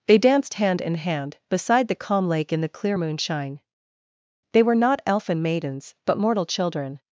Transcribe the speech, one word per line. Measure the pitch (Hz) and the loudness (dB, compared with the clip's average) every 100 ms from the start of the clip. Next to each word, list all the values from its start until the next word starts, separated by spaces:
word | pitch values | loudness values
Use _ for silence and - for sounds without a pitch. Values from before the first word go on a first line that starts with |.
| - | 6
They | 214 | 6
danced | 254 277 - | 6 4 0
hand | - 202 175 | -2 0 0
in | - | -2
hand | 170 165 151 139 - _ | -4 -4 -4 -6 -12 _
beside | 185 - 240 247 | -4 2 0 2
the | |
calm | 185 - 202 180 | -4 -2 0 2
lake | 160 151 | 0 -2
in | 160 | -2
the | 160 | -4
clear | - 202 | -4 -4
moonshine. | 196 165 156 - 156 139 143 _ _ _ _ _ _ _ _ _ | -2 -4 -4 -4 -6 -6 -12 _ _ _ _ _ _ _ _ _
They | 226 | 2
were | 233 | 4
not | 233 240 277 | 4 2 0
elfin | - 202 - 165 | 0 -2 0 -2
maidens, | 165 165 151 135 - _ | 0 -2 -4 -8 -14 _
but | - 190 | -4 0
mortal | 214 214 | 0 0
children. | 170 - 175 160 135 135 _ | -2 -2 -4 -4 -8 -10 _